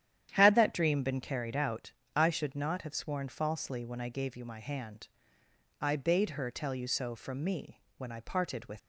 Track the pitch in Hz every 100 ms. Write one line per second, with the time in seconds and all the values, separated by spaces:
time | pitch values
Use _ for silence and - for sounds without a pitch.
0 | _ _ - - 202 208 220 - 160 147
1 | 131 131 - 131 117 131 139 113 - _
2 | _ - 160 160 147 143 147 180 151 -
3 | - 143 135 - 151 156 - 127 120 120
4 | 123 127 135 123 120 113 117 139 113 107
5 | - _ _ _ _ _ _ _ 147 147
6 | 147 175 208 143 123 - 143 131 123 -
7 | 123 117 - 131 165 185 - - _ _
8 | 127 117 - 185 180 123 - 107